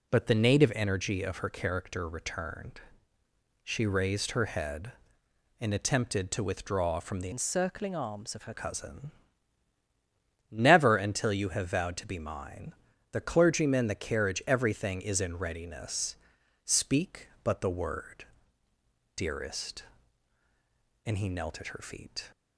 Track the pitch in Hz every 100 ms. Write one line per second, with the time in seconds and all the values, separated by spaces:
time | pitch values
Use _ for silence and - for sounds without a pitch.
0 | _ 120 - 110 117 143 143 110 104 95
1 | - 95 92 - 101 - 95 90 - -
2 | 82 82 - - 80 - - - - -
3 | _ _ _ _ _ _ - - 107 95
4 | 95 101 - 127 110 - 73 73 127 -
5 | _ _ _ _ _ _ 110 101 - 135
6 | 117 101 95 - 95 92 - 98 85 80
7 | - 101 92 123 - 185 185 - 196 175
8 | 117 104 113 107 - - - - - 80
9 | 147 - _ _ _ _ _ _ _ _
10 | _ _ _ _ _ 110 127 175 131 107
11 | 104 107 113 101 101 104 90 92 87 87
12 | - 90 76 76 71 - - - _ _
13 | _ 110 - 170 170 - 151 131 117 101
14 | - 113 101 92 - 127 120 104 104 92
15 | 104 92 90 85 87 82 85 76 - -
16 | - - _ _ _ _ - - - 135
17 | 185 - - - - 98 98 90 82 76
18 | - - - - _ _ _ _ _ _
19 | _ - 82 69 69 - - - - -
20 | _ _ _ _ _ _ _ _ _ _
21 | - 101 101 87 80 - - - - -
22 | - - - _ _